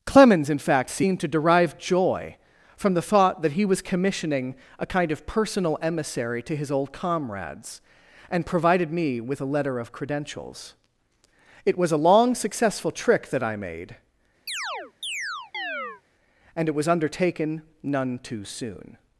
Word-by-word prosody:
Clemens, 215 - +9
in 150 -2 0
fact, 130 -2 +1
seemed 185 -2 0
to 170 - -2
derive 170 +3 +4
joy 180 +1 0 0.4
from 205 -3 +1
the 170 - +1
thought 190 -1 +4
that 160 -2 0
he 210 +6 +1
was 190 -2 +2
commissioning 180 -9 -2 0.2
a - - -5
kind 180 -4 0
of 150 0 -6
personal 200 -8 -1
emissary 150 -7 -3
to 160 - -5
his 150 -1 -6
old 135 -1 -2
comrades, 145 - -6 0.5
and 175 -3 -1
provided 175 -1 +3
me 155 -7 -2
with 135 +5 -6
a 135 +2 -3
letter 140 -4 -1
of 115 0 -10
credentials. 145 +1 -9 0.9
It 190 - +2
was 175 -2 +1
a 160 - +3
long, 210 +10 +6
successful 220 -6 -1
trick - - +1
that 135 -3 -1
I 110 -1 -3
made, 90 -3 -11 2.6
and 165 -1 -1
it 155 - -2
was 150 +1 -1
undertaken 160 -1 0 0.2
none 130 -3 -3
too 115 -5 -10
soon. - - -11
160 Hz, 145 wpm, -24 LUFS, 140-180 Hz, 2.6 s, Clemens